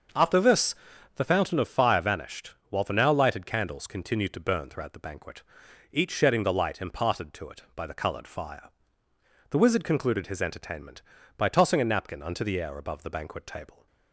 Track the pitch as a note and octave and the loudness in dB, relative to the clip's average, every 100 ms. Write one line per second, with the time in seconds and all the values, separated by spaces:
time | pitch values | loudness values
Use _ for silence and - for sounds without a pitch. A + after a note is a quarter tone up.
0 | _ C3+ E3 F#3 A3+ G#3 - - - - | _ 2 4 6 6 6 2 -4 -18 -20
1 | - - C3 F#3 - D#3 A2+ - B2 F#2+ | -20 -6 2 2 4 2 0 4 4 4
2 | F#2+ F#2+ C2 - - _ _ F#2+ G2+ G2+ | 2 -2 -6 -14 -16 _ _ -4 0 2
3 | C3+ D3 C3 G#2 - A2+ G2+ F2 - F#2+ | 4 4 2 2 -6 -4 -4 -8 -10 -10
4 | - A2 G2 - E2 F2+ C#2 - D#2 E2 | -4 -2 -2 -4 -2 -2 -4 -12 -12 -12
5 | D#2+ D2 - - _ - - - _ C#3+ | -14 -14 -16 -20 _ -20 -20 -20 _ -4
6 | F3+ - C#3+ A#2 G2 F#2 E2 - F#2 - | -4 2 2 4 2 0 -2 -4 -10 -2
7 | A#2 - D#2 - D2+ - _ - D#2+ - | 0 0 -6 -12 -14 -14 _ -12 -10 -4
8 | G2 B1 - - D#2+ D2 - _ _ _ | -4 -4 -10 -10 -10 -12 -20 _ _ _
9 | _ _ _ _ _ D3 A#3+ A3+ - D3+ | _ _ _ _ _ 2 4 2 0 0
10 | B2+ G#2 - F#2+ F2 - - D#2+ C#2 - | 2 0 -2 -4 -4 -4 -10 -10 -12 -20
11 | _ - - - G#2 - F3+ E3 A#2 G#2 | _ -20 -20 -2 2 4 4 4 2 0
12 | - D2 D2+ F2 G#2 F2+ D#2 C#2+ D2+ D2+ | -2 -10 -8 -4 -2 -2 -4 -8 -8 -8
13 | D#2 D#2+ D#2 - - - - _ _ _ | -8 -8 -8 -12 -12 -14 -16 _ _ _
14 | _ | _